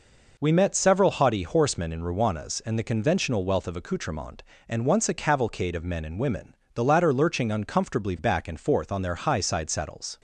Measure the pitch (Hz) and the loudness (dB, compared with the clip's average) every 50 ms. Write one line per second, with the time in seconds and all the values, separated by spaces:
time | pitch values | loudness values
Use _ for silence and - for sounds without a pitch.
0 | _ _ _ _ _ _ - _ 143 151 160 175 196 190 - - - 190 190 185 | _ _ _ _ _ _ -8 _ 2 4 4 6 4 4 2 2 4 4 6 6
1 | 196 160 - - 143 127 110 101 87 - - 165 151 131 - - 85 82 82 82 | 4 4 4 4 4 4 4 2 -4 0 2 2 2 2 0 -2 -4 -4 -4 -4
2 | 85 87 90 95 117 110 87 76 - - - - - 113 113 113 107 - 120 110 | -4 -2 0 2 0 0 0 -2 -6 -8 -10 -8 -4 -2 -2 -2 -2 -2 -2 0
3 | 104 143 175 196 - - 127 101 92 95 95 92 - 92 85 87 - - 185 180 | 2 2 0 0 0 0 0 0 0 2 0 0 0 -4 -8 -8 -6 -6 -6 -4
4 | - - 80 78 62 62 - - - _ - _ _ - 117 113 117 135 175 226 | -4 -6 -8 -8 -8 -10 -14 -18 -20 _ -20 _ _ -4 -4 0 2 2 2 2
5 | - - 170 - - 160 147 135 123 104 - - 95 90 82 85 80 90 87 82 | 2 -2 -4 -2 0 0 2 2 2 -2 -2 -4 -4 -2 -2 -4 -4 -4 -4 -4
6 | 78 78 82 95 131 143 101 - - - _ _ _ _ _ - 120 131 151 170 | -6 -6 -6 -4 -2 -2 -2 -4 -8 -14 _ _ _ _ _ -2 2 4 4 4
7 | 175 160 131 127 156 170 - - 127 110 107 107 101 - - 185 196 - - 131 | 4 2 2 2 2 0 0 -2 -2 -2 -2 -2 -4 -2 -2 -2 -2 0 -4 -4
8 | 98 101 90 82 - 117 95 85 - - 82 - - - 139 92 78 - 101 98 | -2 -2 -4 -2 0 0 0 0 -2 -6 -10 -6 -2 0 0 0 0 -2 -4 -4
9 | 92 87 85 82 - 160 143 107 - - - 85 78 - - - 76 - - - | -2 -2 -4 -2 -2 -2 0 0 -2 -2 -2 -4 -4 -4 -4 -6 -6 -8 -10 -12
10 | - - - _ | -12 -14 -12 _